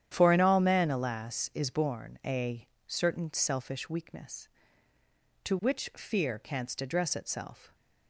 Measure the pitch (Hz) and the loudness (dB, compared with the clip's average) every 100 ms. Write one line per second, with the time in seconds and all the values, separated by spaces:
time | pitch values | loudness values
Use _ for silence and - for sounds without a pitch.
0 | _ - 175 175 185 190 185 185 165 131 | _ 6 6 8 6 6 6 4 2 0
1 | 127 110 113 - - - 139 - 151 117 | -2 -4 -8 -8 -6 -4 -2 0 -2 -4
2 | 113 123 - 131 123 120 - _ - - | -12 -10 -4 -2 -2 -6 -12 _ -10 -2
3 | 175 170 160 - - 135 - 135 - 165 | -2 -2 -6 -2 -2 -2 -4 -8 -6 -6
4 | - - - - - _ _ _ _ _ | -6 -16 -14 -16 -18 _ _ _ _ _
5 | _ _ _ _ - 185 214 277 - - | _ _ _ _ -4 0 0 -2 -8 -12
6 | - 208 143 107 - 135 123 - 135 170 | -4 -2 0 -4 -4 -4 -4 -6 -2 -2
7 | 175 - - - - - - _ _ _ | -2 -4 -6 -8 -8 -14 -20 _ _ _